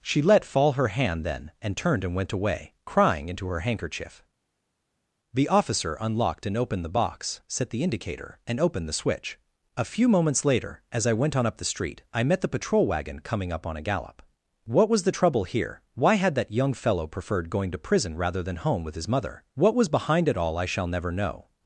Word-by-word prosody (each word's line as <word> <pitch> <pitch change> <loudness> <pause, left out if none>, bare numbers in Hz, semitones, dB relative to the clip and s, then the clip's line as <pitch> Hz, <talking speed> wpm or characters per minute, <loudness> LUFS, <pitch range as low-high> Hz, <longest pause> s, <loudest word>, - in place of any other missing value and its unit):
She 150 - +1
let 200 +4 +7
fall 145 +2 +3
her 130 -2 +2
hand 85 - -1
then 75 -2 -6
and 105 -3 -5
turned 155 - +1
and 90 -1 -3
went 95 -1 -3
away, - - -2
crying 75 +4 +3
into 90 +1 -7
her 90 -2 -3
handkerchief. 100 - -5 1.1
The 140 +4 +2
officer 200 +2 +2
unlocked 110 0 -1
and 100 +2 -2
opened 110 -8 -2
the 80 - -4
box, - - -1
set - - -2
the - - -4
indicator - - -5
and 120 - -3
opened 155 - 0
the 75 - -1
switch. - - -3 0.4
A - - 0
few 240 +4 +2
moments 165 - +4
later, 130 -6 +1
as 120 0 0
I 115 - +4
went 140 +5 +1
on 125 -3 +3
up 110 - -3
the - - -9
street, - - -3
I 115 - +1
met 185 +8 +2
the - - -1
patrol 215 -3 +2
wagon 70 0 -4
coming 95 -4 -4
up 80 - -7
on 80 -1 -6
a 75 - -9
gallop. - - -4 0.4
What 190 - +5
was 225 -5 +3
the 190 - +3
trouble 170 - +3
here? 90 - -4
Why 150 - +5
had 190 -6 +2
that 120 -4 -1
young 130 +5 +1
fellow 85 -7 0
preferred 85 +2 -4
going 95 0 -2
to 90 - -5
prison 135 - 0
rather 90 +1 -1
than 90 -1 -6
home 85 +1 -1
with 80 -1 -9
his 80 0 -6
mother? 135 +4 -2
What 205 - +5
was 240 -3 +5
behind 160 0 +2
it 150 - +3
all 85 -1 -1
I 90 - -1
shall 90 0 -2
never 90 0 -3
know. 95 -1 -4
110 Hz, 220 wpm, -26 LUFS, -, 1.1 s, let